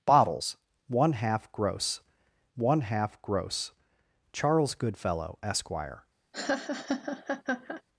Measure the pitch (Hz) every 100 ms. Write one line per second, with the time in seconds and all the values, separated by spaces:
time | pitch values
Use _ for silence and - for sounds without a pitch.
0 | - 139 101 71 - - _ _ - 120
1 | 160 120 113 110 - - 101 98 - -
2 | _ _ _ _ _ - 117 156 107 110
3 | 107 - - 98 92 - - _ _ _
4 | _ _ _ - 147 160 143 - 117 98
5 | 95 82 80 - 104 - - 82 73 -
6 | _ _ _ - - 277 - 277 - 269
7 | - 285 - 277 - 254 - 320 _